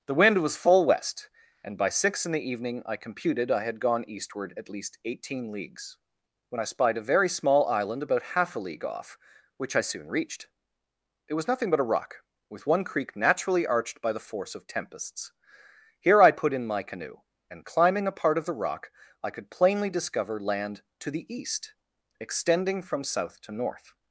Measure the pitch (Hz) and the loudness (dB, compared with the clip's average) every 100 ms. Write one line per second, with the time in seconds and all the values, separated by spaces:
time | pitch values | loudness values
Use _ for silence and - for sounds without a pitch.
0 | - 139 208 202 151 - 170 185 156 - | -2 6 6 6 0 2 6 6 6 2
1 | - - - _ _ _ - 98 95 - | 0 -12 -20 _ _ _ -14 -2 0 2
2 | 202 196 170 160 131 120 120 120 - 107 | -2 -2 -4 -4 -4 -6 -6 -8 -8 -8
3 | 117 101 - 117 123 117 113 110 120 117 | -8 -4 -2 -2 0 0 -2 -2 0 0
4 | - 101 - 104 95 - - 101 - - | -2 -10 -10 -8 -8 -10 -10 -10 -10 -10
5 | 113 120 - 135 117 104 73 62 - - | -10 -8 -8 -8 -6 -8 -10 -14 -18 -18
6 | _ _ _ _ _ 120 107 - 120 113 | _ _ _ _ _ -6 -6 2 2 2
7 | 110 165 185 - 143 143 143 110 101 127 | 2 2 2 0 4 4 4 0 -2 -4
8 | 143 123 - 180 175 117 92 76 - 52 | -2 -2 0 -2 -2 -4 -8 -8 -8 -8
9 | - - _ - _ _ 135 127 - 92 | -12 -20 _ -20 _ _ -2 -2 -2 -8
10 | 76 127 - - - _ _ _ _ _ | -4 -4 -4 -10 -16 _ _ _ _ _
11 | _ _ _ 156 160 254 208 151 120 95 | _ _ _ -4 -2 -2 2 2 4 0
12 | - - _ _ _ 104 151 175 185 147 | -2 -20 _ _ _ -8 0 0 0 -4
13 | 131 101 110 180 - 180 165 120 - - | -6 0 2 2 0 0 2 0 -2 -4
14 | 113 110 - 104 90 98 - 110 87 - | -4 -4 -6 -8 -8 -12 -8 -8 -8 -12
15 | - - - _ _ - - _ _ _ | -12 -12 -16 _ _ -20 -20 _ _ _
16 | 165 208 180 - 151 135 117 104 95 92 | 4 10 10 8 -2 0 -2 -4 -4 -10
17 | 78 - _ _ _ 85 - - 175 196 | -10 -12 _ _ _ -18 -4 4 4 4
18 | 196 190 160 156 156 131 87 80 - _ | -2 0 2 2 -2 -4 -4 -4 -12 _
19 | - _ 104 - 104 - 180 202 202 175 | -20 _ -8 -8 -14 2 2 4 -2 -4
20 | - 117 98 107 101 101 104 104 _ _ | -4 -4 -4 -4 -2 -2 -4 -8 _ _
21 | - 151 - 240 - - - _ _ _ | -6 -6 -8 -10 -6 -8 -10 _ _ _
22 | _ _ 110 - - 170 185 190 180 143 | _ _ -8 -4 2 2 0 -4 -4 -6
23 | 139 - 87 - - 107 120 - - _ | -4 -4 -6 -10 -12 -6 -6 -6 -20 _
24 | _ | _